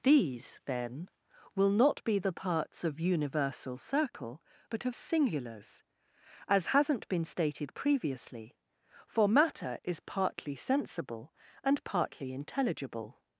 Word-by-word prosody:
These, 165 - +4
then, 125 +6 -4 0.5
will 195 0 +5
not 235 +9 +5
be 220 -3 +2
the 195 -1 0
parts 170 -3 -2
of 160 -3 -2
universal 145 -6 0
circle, 165 - -2 0.3
but 225 +1 -4
of 250 -1 -1
singulars, 150 - -1 0.7
as 195 -3 +4
hasn't 280 -2 +3
been 175 -3 0
stated 150 -3 -2
previously, 135 - -2 0.5
for 215 -3 +4
matter 230 - +4
is 175 -3 -2
partly 185 -7 -2
sensible 165 - -2 0.3
and 275 +1 +3
partly 150 -7 -2
intelligible. 135 - -3
170 Hz, 115 wpm, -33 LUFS, -, 0.7 s, will